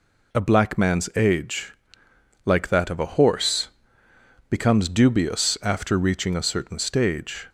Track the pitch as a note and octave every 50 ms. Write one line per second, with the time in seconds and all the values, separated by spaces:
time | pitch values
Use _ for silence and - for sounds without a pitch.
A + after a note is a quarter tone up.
0 | _ _ _ _ _ _ - A#2+ G2 - G#2+ G#2+ G#2+ - - - G2 F#2 F2 F2
1 | F2 - - G#2+ A2 G#2 F#2 D#2+ D2+ - - - - - - _ _ _ - _
2 | _ _ _ _ _ _ _ _ _ G2+ F#2 F2 - - F#2+ F2+ F2 - F2+ E2+
3 | D#2 - - - C#3+ A#2 - - - - - - - - _ _ _ _ _ _
4 | _ _ _ _ _ _ _ _ _ _ - - - A#2+ A2+ A2 F#2 E2+ F2+ G#2
5 | B2 C3 A#2 G#2+ E2+ D2 - - - - - - - G#2+ F#2+ - - - G#2 F#2
6 | F2+ F#2+ F#2 - - F#2+ F2+ E2+ D#2 - - F2 D#2 - F2+ D#2 - - - C3
7 | B2 G2 D#2+ D#2 - - - - - -